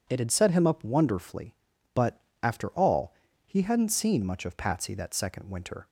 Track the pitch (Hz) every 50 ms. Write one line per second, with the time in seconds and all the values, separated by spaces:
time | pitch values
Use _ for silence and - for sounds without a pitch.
0 | _ _ 127 123 120 113 - - 214 202 165 180 170 160 156 - - 110 120 151
1 | 160 123 104 87 - - - - 78 113 _ _ _ _ _ _ _ _ _ 127
2 | 120 117 - _ _ _ _ _ - 117 - - - - - - 196 160 92 67
3 | 67 - _ _ _ _ _ _ _ _ - 196 180 202 240 233 226 214 - -
4 | - 220 208 127 98 92 92 - - 90 - - - 104 87 - - - 95 95
5 | 87 - - - 104 95 - - - 98 95 90 90 - - 90 - _